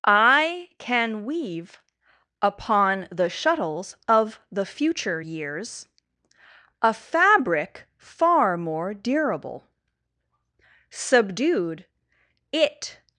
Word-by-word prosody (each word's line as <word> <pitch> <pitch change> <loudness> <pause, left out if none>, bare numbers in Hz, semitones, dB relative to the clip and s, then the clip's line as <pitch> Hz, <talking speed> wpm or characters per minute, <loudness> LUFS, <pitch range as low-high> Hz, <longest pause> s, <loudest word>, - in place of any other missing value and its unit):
I 290 +12 +5
can 230 -3 -1
weave 210 - -8 0.6
Upon 200 -2 +1
the 180 -1 -1
shuttles 180 - -2
of 220 -1 +3
the 200 0 -3
future 265 - -3
years 160 +4 -9 1.0
A 225 0 +5
fabric 340 - +2
far 330 - +2
more 170 +2 -5
durable. 250 +9 -4 1.2
Subdued, 205 - 0 0.7
It 295 0 -1
220 Hz, 75 wpm, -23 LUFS, 180-295 Hz, 1.2 s, I